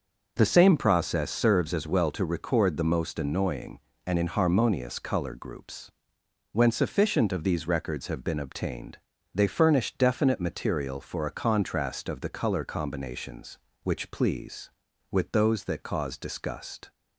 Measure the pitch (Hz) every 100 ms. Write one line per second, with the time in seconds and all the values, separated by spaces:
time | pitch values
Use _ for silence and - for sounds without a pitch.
0 | _ _ _ - 110 175 190 165 110 90
1 | - 82 71 - 117 95 78 82 78 90
2 | 80 - 85 82 - 123 98 76 80 85
3 | 82 - 71 85 95 67 53 53 _ _
4 | - 87 85 - 90 95 117 80 62 -
5 | - 95 69 58 64 55 - - - _
6 | _ _ _ _ _ 107 120 - 131 -
7 | - 156 107 92 87 85 78 85 - 76
8 | - 76 73 76 69 - 82 60 57 -
9 | _ _ _ 92 101 - 160 147 - _
10 | 127 - 139 127 87 - 113 80 67 67
11 | - 87 76 - 117 107 95 82 67 -
12 | - 69 82 - 113 90 69 - 76 69
13 | 65 62 - 58 - - _ _ 90 -
14 | - - 120 64 55 - - _ _ _
15 | _ 95 - 107 107 110 - 78 - 82
16 | 69 71 73 - - 62 - - - _
17 | _